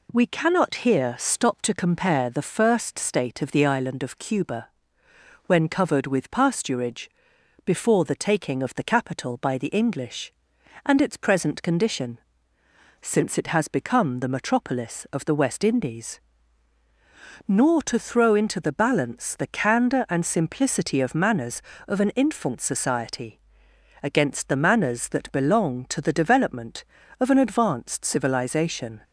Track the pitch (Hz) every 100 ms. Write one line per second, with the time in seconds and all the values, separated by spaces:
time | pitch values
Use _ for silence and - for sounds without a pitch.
0 | - 233 240 - 330 359 - - 247 180
1 | 127 123 - - 240 - - 214 175 170
2 | 190 147 123 131 - - 220 233 - -
3 | - 151 123 - 151 147 143 135 131 127
4 | 135 - - 214 165 117 - _ _ _
5 | _ _ - - - 175 160 - 180 143
6 | 135 131 - - 269 - - 127 123 -
7 | - _ _ _ _ _ - 170 - 208
8 | 147 - - 208 - 131 131 - - 226
9 | - 175 131 120 135 131 135 202 233 170
10 | 120 - - _ _ _ _ - - 277
11 | 269 - - 185 156 - - 170 220 -
12 | 123 117 _ _ _ _ _ _ _ _
13 | - - 151 - - 160 - 139 - 254
14 | 165 123 127 131 - 262 - 123 113 -
15 | - 139 - 151 135 - 220 240 147 113
16 | - - _ _ _ _ _ _ _ _
17 | _ - - - - 196 294 330 - 233
18 | - 233 233 208 214 185 156 143 226 226
19 | 120 117 - - 139 - 208 233 247 262
20 | 226 170 165 180 165 - 269 - - 139
21 | 127 156 202 196 120 - - - - 202
22 | 208 - 294 - 147 117 - 135 143 123
23 | 113 - 113 _ _ _ _ _ _ -
24 | 143 - 147 - - 139 165 226 139 120
25 | - 160 - 143 139 220 180 123 127 -
26 | 156 151 160 262 240 123 117 - - _
27 | _ - 254 269 262 - 220 131 - -
28 | - 147 135 131 123 156 165 - 117 110
29 | _